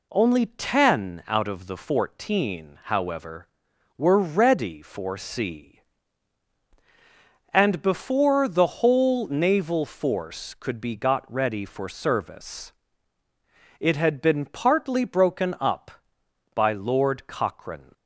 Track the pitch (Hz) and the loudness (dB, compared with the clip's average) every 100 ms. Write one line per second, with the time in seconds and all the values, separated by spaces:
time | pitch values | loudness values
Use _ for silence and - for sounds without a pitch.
0 | _ 180 233 247 226 - - 269 277 135 | _ 2 4 4 0 -6 -2 4 4 4
1 | 95 87 - 110 101 92 90 92 - 135 | -2 -10 -2 -2 -2 -6 -8 -12 -2 -2
2 | 98 - - 208 120 87 78 73 - 104 | -2 -6 -4 -2 -2 -6 -12 -20 -2 -2
3 | 90 82 82 82 - _ _ _ _ - | -2 -6 -10 -14 -18 _ _ _ _ -2
4 | 156 196 175 156 240 214 104 76 - - | 4 4 2 4 4 4 -2 -8 -14 -8
5 | 95 98 - - 101 78 - _ _ _ | -6 -6 -8 -4 -4 -6 -16 _ _ _
6 | _ _ _ _ _ _ _ _ _ _ | _ _ _ _ _ _ _ _ _ _
7 | _ _ _ _ _ 190 202 175 190 180 | _ _ _ _ _ 2 4 2 0 -2
8 | - 262 285 277 269 165 175 - 240 254 | -2 2 4 4 2 2 2 4 2 4
9 | 262 254 226 143 175 202 160 170 147 - | 2 0 -2 0 2 2 0 -4 -4 -4
10 | 147 101 80 - - - - 117 120 107 | -2 -2 -4 -14 -16 -10 -8 -6 -6 -2
11 | 131 135 - 123 131 107 98 - 95 - | 0 0 -2 -2 -2 -2 -8 -8 -10 -4
12 | 160 117 90 - - - - _ _ _ | 0 0 -2 -18 -16 -16 -16 _ _ _
13 | _ _ _ _ _ _ _ _ 160 147 | _ _ _ _ _ _ _ _ -2 2
14 | 160 143 160 147 143 - 247 302 277 254 | 0 2 0 0 -4 -2 2 2 0 -4
15 | 233 180 185 175 185 - 131 90 - - | -2 2 2 2 -4 0 -2 -2 -8 -20
16 | _ _ _ _ _ - 110 107 104 131 | _ _ _ _ _ 0 2 2 -2 0
17 | 139 131 - - 107 - - 78 67 _ | 0 -2 -10 -4 -4 -4 -14 -14 -16 _